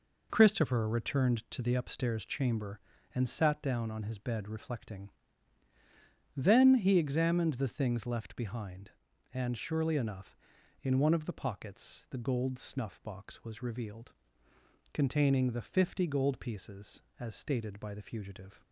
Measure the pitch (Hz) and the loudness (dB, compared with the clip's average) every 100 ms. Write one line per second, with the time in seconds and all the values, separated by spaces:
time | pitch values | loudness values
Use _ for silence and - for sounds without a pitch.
0 | _ _ _ - 220 - 147 120 110 117 | _ _ _ 6 6 8 0 2 0 -2
1 | - 139 127 117 - - 120 123 - - | 0 0 2 0 -2 -6 -2 -2 -4 -4
2 | 123 113 - - 127 113 104 101 _ _ | -2 -2 -6 -2 0 0 -4 -10 _ _
3 | _ 127 127 - 156 147 139 120 113 110 | _ -2 -2 2 0 2 -2 -2 -2 -4
4 | 104 107 - 113 101 107 - 120 - 98 | -6 -6 -4 -4 -4 -10 -6 -8 -8 -12
5 | 98 _ _ _ _ _ _ _ _ _ | -12 _ _ _ _ _ _ _ _ _
6 | _ _ _ - 143 240 262 262 190 185 | _ _ _ 0 6 8 8 6 6 4
7 | 151 143 165 175 165 123 131 - 127 120 | 2 2 2 2 0 0 -4 0 0 0
8 | 123 117 - - 107 113 101 95 98 _ | -2 -6 -6 -8 -6 -6 -8 -10 -16 _
9 | _ _ _ 127 123 120 - 160 160 156 | _ _ _ -4 -2 -2 -2 -2 0 0
10 | 113 95 - _ _ _ _ _ 135 131 | 0 -4 -12 _ _ _ _ _ 0 4
11 | 147 165 151 - 131 98 101 - - - | 4 2 0 -4 -6 -4 -10 -12 -14 -14
12 | - 127 120 123 131 127 - - 110 - | -10 -6 -2 0 0 -2 -4 -4 -6 -8
13 | - 95 - - 113 107 123 117 110 107 | -12 -10 -12 -12 -10 -6 -6 -4 -6 -8
14 | 117 _ _ _ _ _ _ _ _ - | -16 _ _ _ _ _ _ _ _ 0
15 | 139 147 143 135 127 117 - - 185 - | 0 4 4 4 2 0 -2 0 0 0
16 | 180 139 135 131 123 104 - 98 107 - | 0 2 2 0 -6 -6 -8 -12 -14 -18
17 | _ _ 120 - - 127 107 101 107 101 | _ _ -8 -6 -2 -2 -2 -8 -8 -8
18 | - 113 98 95 95 - _ | -8 -8 -8 -12 -16 -20 _